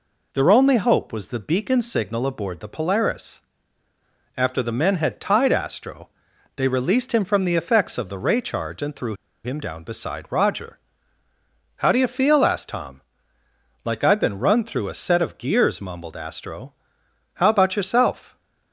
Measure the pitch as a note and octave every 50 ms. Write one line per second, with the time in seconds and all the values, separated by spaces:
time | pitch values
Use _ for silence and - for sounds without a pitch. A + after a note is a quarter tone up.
0 | _ _ _ _ _ _ _ C3+ C3+ D#3 G3+ B3 C4+ C4+ C4+ A3 F#3 A#3+ F#3+ A2+
1 | - - - A2 G2 - - A2+ G2+ - D#3+ G3+ G#3+ - B3+ B3+ A#3 - - B2+
2 | G#2+ F#2+ A2+ A#2 B2+ C3+ - - G#2 F#2+ F2+ E2 - G#2 - - D#3+ E3 G3 A3
3 | A3 C3+ - - - - - - _ _ _ _ _ _ _ _ _ _ _ _
4 | _ _ _ _ _ _ _ - B2+ C3 - C3+ A#2+ A#2 A2+ A#2+ D3+ F#3+ G3 D#3
5 | D#3+ C3 G2+ _ - - G3 A3+ C4+ B3+ D#3 F#2+ D2+ - - - - F#2 D#2 D#2
6 | - _ _ _ _ _ _ _ _ _ _ - C3+ C3 B2+ B2+ B2+ D3+ G#3+ B3+
7 | - - - A3+ G3 - G#3 G3 F#3+ F3+ F3 E3 - - A#3 A3 - - - -
8 | G#2+ F#2 G2 F#2 G2+ D3 G#3 B3 A#3+ - - G2 D#2+ D#2 E2+ - D3 D3 D3 -
9 | B2+ A2+ G#2 - _ _ _ _ - A#2+ C3+ D3+ - F2 D#2+ E2 E2 - A2 -
10 | - - D2+ D#2 D#2+ - B2+ C#3+ F#3+ G#3 - - D#2 - - _ _ _ _ _
11 | _ _ _ _ _ _ _ _ _ _ _ _ _ _ _ _ - D#3 G3 B3+
12 | C4 B3+ - - C4 C#4+ D4+ D4 B3+ A2+ F2+ - - - - F#2 D2+ C#2 C2+ C#2+
13 | _ _ _ _ _ _ _ _ _ _ _ _ _ _ _ _ _ A#2 A2+ -
14 | - D3 G3+ G#3 E3+ A#2+ G2+ G2 A2+ D3+ G#3+ A#3+ A3+ - - B2 G#2 F#2 E2 -
15 | - - F3 F3 E3+ B2+ - _ - C3 F#3 A#3 G#3+ B2+ F#2+ - G#2 F#2 F2 E2+
16 | E2 E2 D#2+ E2+ D#2+ D#2+ - - - F#2+ E2 F2 A#2+ C#3 _ _ _ _ _ _
17 | _ _ _ _ _ _ _ - F3 G3+ G#3+ G#3 F#3+ F#3 - G#3 F#3 - - A#3+
18 | B3+ - - - - - _ _ _ _ _ _ _ _